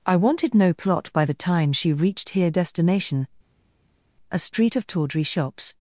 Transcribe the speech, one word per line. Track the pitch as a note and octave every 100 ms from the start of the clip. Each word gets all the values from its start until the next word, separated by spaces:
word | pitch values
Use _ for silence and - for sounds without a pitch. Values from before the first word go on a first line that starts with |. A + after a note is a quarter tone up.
I | -
wanted | F3+ A3 E4 C#4
no | G#3+ F#3
plot | E3 G3 E3 -
by | D#3
the | D3+
time | C#3+ F3+ F3 D3+
she | C#3 E3
reached | D3 F#3 G3 -
here | F#3+ F3
destination, | E3+ F3 - E3+ F#3+ - C3+ C3 - _ _ _ _ _ _ _ _ -
a | F3+
street | - - A3+
of | B3+ -
tawdry | F3 D3 D#3
shops. | D3+ - C3+ - - - _